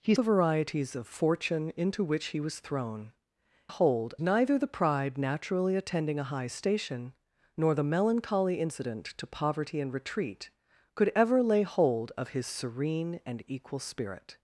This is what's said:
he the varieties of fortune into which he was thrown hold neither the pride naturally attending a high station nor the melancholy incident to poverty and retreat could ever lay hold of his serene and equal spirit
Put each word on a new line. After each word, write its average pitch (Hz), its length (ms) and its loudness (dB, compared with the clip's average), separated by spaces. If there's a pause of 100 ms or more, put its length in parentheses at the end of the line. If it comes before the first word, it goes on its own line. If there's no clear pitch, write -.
he 220 120 6
the 226 160 4
varieties 156 640 2
of 120 120 -6
fortune 160 680 0
into 185 280 0
which 151 240 0
he 151 120 -4
was 151 200 -4
thrown 110 540 -6 (540)
hold 120 560 2
neither 240 360 4
the 262 160 -2
pride 139 440 0
naturally 180 580 0
attending 156 420 -2
a 135 120 -4
high 135 160 -4
station 131 680 -4 (420)
nor 160 200 2
the 147 100 2
melancholy 190 720 2
incident 123 600 -4
to - 80 -10
poverty 151 520 -2
and 135 140 -4
retreat 131 560 -6 (460)
could - 200 2
ever 233 280 4
lay 214 220 4
hold 123 520 2
of - 140 -6
his 127 160 -2
serene 156 800 -4
and 120 200 -8
equal 135 320 -8
spirit - 680 -8